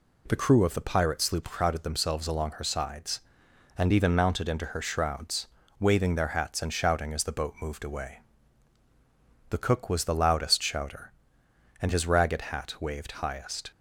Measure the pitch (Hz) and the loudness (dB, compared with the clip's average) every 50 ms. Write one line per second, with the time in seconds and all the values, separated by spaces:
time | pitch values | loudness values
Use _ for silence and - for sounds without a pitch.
0 | _ _ _ _ _ - - - - - 135 117 95 85 - 90 - - - 98 | _ _ _ _ _ -2 -2 0 6 6 8 8 8 4 2 -2 -6 0 2 2
1 | 87 80 76 - - - - 85 - - - - 87 87 80 82 - 80 80 - | 2 2 0 -2 -2 0 0 -2 -4 -4 -4 0 0 0 0 0 -4 -4 -4 -2
2 | - 82 80 78 78 85 80 78 78 76 - - 87 - - 80 73 67 71 76 | -2 -2 -2 -2 -2 -4 -2 -2 -2 -4 -4 -6 -6 -4 -4 -4 -4 -6 -8 -12
3 | - - - - _ _ _ _ _ _ _ _ _ _ _ - 90 90 101 104 | -8 -8 -8 -8 _ _ _ _ _ _ _ _ _ _ _ 0 4 4 6 6
4 | 95 87 87 87 90 92 90 - 85 85 80 80 85 - - 82 - - - - | 6 4 4 4 4 4 2 0 -2 -4 -2 -4 -4 -6 -6 -8 -6 -4 -2 -2
5 | 80 76 69 - 82 - - - - _ _ _ _ _ _ _ 98 101 101 98 | -2 -2 -2 -8 -8 -6 -6 -8 -8 _ _ _ _ _ _ _ 4 4 4 6
6 | 95 90 87 82 80 76 - 85 76 - - - - 80 - - - 87 82 78 | 4 2 2 2 0 0 0 -4 -4 -4 -6 -6 -4 -4 -2 0 2 2 2 2
7 | 78 76 78 78 - - 76 - 76 73 - - 80 78 76 - - 73 73 71 | -2 -6 -4 -4 -4 -4 -2 -2 -4 -4 -4 -6 -8 -8 -6 -8 -8 -8 -6 -8
8 | 67 67 - - _ _ _ _ _ _ _ _ _ _ _ _ _ _ _ _ | -8 -10 -14 -20 _ _ _ _ _ _ _ _ _ _ _ _ _ _ _ _
9 | _ _ _ _ _ _ _ _ _ - 107 - - - 120 - - - 110 104 | _ _ _ _ _ _ _ _ _ -6 -6 -4 2 0 0 0 2 -4 -2 -2
10 | - - 82 80 82 82 82 78 69 - - - - - - 73 71 69 - - | 0 -2 2 4 4 4 4 2 2 0 0 0 0 -4 -4 -4 -6 -8 -12 -16
11 | - - _ _ _ _ _ _ _ _ _ _ _ _ _ - - 90 92 87 | -18 -20 _ _ _ _ _ _ _ _ _ _ _ _ _ -4 -2 0 0 0
12 | 82 85 87 85 85 80 80 73 - - - 73 - - - - 82 76 73 71 | 2 4 4 4 4 2 0 -6 -6 -6 -8 -8 -8 -10 -10 -8 -6 -6 -6 -8
13 | 73 - - - - 73 67 69 - - - - - - _ _ | -10 -12 -8 -6 -6 -6 -6 -8 -10 -10 -10 -10 -10 -14 _ _